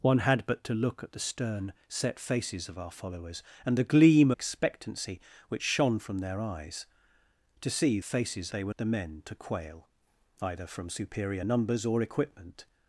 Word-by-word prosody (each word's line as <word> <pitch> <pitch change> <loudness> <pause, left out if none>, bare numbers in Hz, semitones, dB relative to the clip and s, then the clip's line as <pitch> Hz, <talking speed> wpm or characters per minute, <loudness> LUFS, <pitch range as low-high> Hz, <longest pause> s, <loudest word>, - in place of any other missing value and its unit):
One 130 0 +6
had 135 -2 +4
but 120 - -2
to 120 - -2
look 115 +2 -1
at - - -12
the - - -13
stern, 105 -5 -3
set - - -2
faces 100 -8 -3
of 95 - -14
our 90 -2 -9
followers, 85 -2 -10 0.2
and 125 -1 +2
the 130 - +4
gleam 150 0 +10
expectancy 125 - -3 0.3
which - - -5
shone 130 -7 +3
from 100 -2 -6
their 95 +2 -5
eyes, 85 -8 -7 0.7
to - - -3
see 105 - +3
faces 95 -6 -3
they 100 -2 -4
were 100 +2 -4
the 115 - -4
men 90 -9 -3
to - - -11
quail, 80 0 -8 0.5
either 90 -1 -5
from 85 -1 -10
superior 100 0 -5
numbers 120 +2 +1
or 115 0 +2
equipment. 110 - -5
105 Hz, 170 wpm, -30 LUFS, 90-120 Hz, 0.7 s, gleam